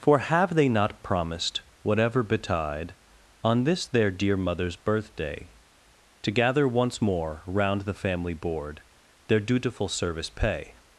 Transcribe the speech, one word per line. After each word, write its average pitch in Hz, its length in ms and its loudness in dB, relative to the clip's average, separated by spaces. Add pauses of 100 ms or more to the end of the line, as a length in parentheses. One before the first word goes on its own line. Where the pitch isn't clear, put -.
For 147 160 6
have 170 380 2
they 151 120 6
not 107 360 2
promised, 85 580 -2 (220)
whatever 113 400 2
betide, 82 720 -2 (480)
On 120 220 2
this 175 200 0
their 110 260 2
dear 98 280 0
mother's 87 400 -2
birthday, 107 760 -6 (720)
To 110 100 -2
gather 131 380 2
once 120 320 0
more 82 440 0
round 98 360 0
the 98 120 -4
family 87 400 -4
board, 78 480 -8 (460)
Their 110 140 4
dutiful 120 480 -2
service 82 400 -4
pay? 92 480 -4 (200)